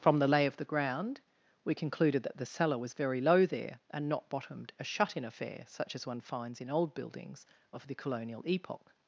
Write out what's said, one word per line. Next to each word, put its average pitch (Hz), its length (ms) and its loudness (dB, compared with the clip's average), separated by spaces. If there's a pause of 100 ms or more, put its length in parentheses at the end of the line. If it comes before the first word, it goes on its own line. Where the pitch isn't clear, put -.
From 151 160 8
the 139 100 6
lay 143 200 6
of 131 100 -2
the 143 80 -6
ground, 151 560 -2 (420)
we 165 120 0
concluded 147 480 2
that - 160 -6
the 127 80 -4
cellar 151 320 0
was 120 180 -6
very 131 260 -2
low 175 240 8
there 123 360 -4 (100)
and 147 180 -4
not - 200 -2
bottomed 127 500 -8
a 131 60 -8
shut - 320 0
in 127 80 -6
affair 113 420 -8
such - 300 -8
as - 100 -8
one 120 140 -6
finds 120 400 -8
in 127 100 -10
old 160 240 0
buildings 131 500 -10 (280)
of 127 160 -14
the 139 80 -8
Colonial 117 500 -6
epoch. - 460 -4 (140)